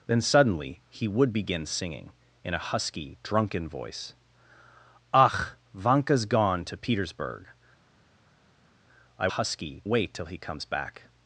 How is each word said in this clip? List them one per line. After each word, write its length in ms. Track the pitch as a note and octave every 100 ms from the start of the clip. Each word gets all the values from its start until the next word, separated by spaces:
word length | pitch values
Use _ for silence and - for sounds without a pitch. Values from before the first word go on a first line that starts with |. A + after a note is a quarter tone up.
| -
Then 140 | A#2
suddenly 600 | - C#3+ C3+ E2 C2+ - _
he 180 | - A2
would 260 | G#2 C3+
begin 320 | G#2+ F#2 E2+
singing 460 | D#2 - F2+ C2+ - - _ _
in 100 | -
a 120 | E2+
husky 520 | - A2+ - - C#2+ -
drunken 480 | - G#2+ G#2 F#2+ E2
voice: 460 | C#2 A1+ - - - _ _ _ - - - - - _
"Ach, 420 | C3+ B2+ F#2+ - - _
Vanka's 500 | G2 G#2+ C#3 C#3 C#3
gone 400 | G#2+ A#2 G2+ F2+
to 120 | D#2+ -
Petersburg; 680 | - G#2+ F2 - C2+ G#1+ - - _ _ _ _ _ _ _ _ _ _ _ _ _ - _ -
I 100 | F#2+
husky 520 | - A2+ - E2 C#2 G2+
wait 260 | A#2 F2
till 140 | - E2
he 100 | F2
comes 260 | - D#2
back." 460 | - D2 C2+ - - _